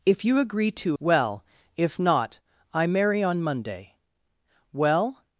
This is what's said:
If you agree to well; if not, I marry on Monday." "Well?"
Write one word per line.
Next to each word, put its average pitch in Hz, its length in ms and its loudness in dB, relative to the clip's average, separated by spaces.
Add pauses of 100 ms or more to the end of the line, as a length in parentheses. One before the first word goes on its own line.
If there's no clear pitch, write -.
If 196 200 2
you 262 140 4
agree 214 320 -2
to 165 280 -2
well; 131 460 0 (320)
if 165 220 -2
not, 156 400 0 (340)
I 165 140 0
marry 202 360 0
on 175 180 -2
Monday." 113 540 -6 (800)
"Well?" 160 500 0 (160)